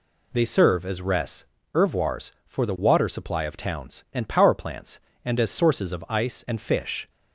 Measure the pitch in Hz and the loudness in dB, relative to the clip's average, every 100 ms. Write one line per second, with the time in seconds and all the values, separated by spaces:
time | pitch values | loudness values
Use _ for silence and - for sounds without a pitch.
0 | _ _ _ 120 120 - 156 90 92 90 | _ _ _ 0 2 6 6 4 -2 -4
1 | 90 90 69 - - _ _ 156 185 104 | 0 0 0 -6 -8 _ _ 0 2 2
2 | 78 58 - _ _ - 113 90 104 165 | -2 -4 -10 _ _ -4 -2 2 2 4
3 | 107 - - 85 78 - 98 78 65 - | 2 -4 -4 -2 -2 -4 -6 -6 -8 -10
4 | _ 127 113 - 190 104 82 60 - - | _ -8 -2 4 4 4 -6 -8 -8 -10
5 | _ _ 123 120 113 - 170 - 92 85 | _ _ -4 0 0 2 2 2 -4 -6
6 | 82 110 123 - - 113 - 101 - - | -4 -4 -2 -4 -4 -6 -2 -2 -2 -8
7 | - _ _ | -10 _ _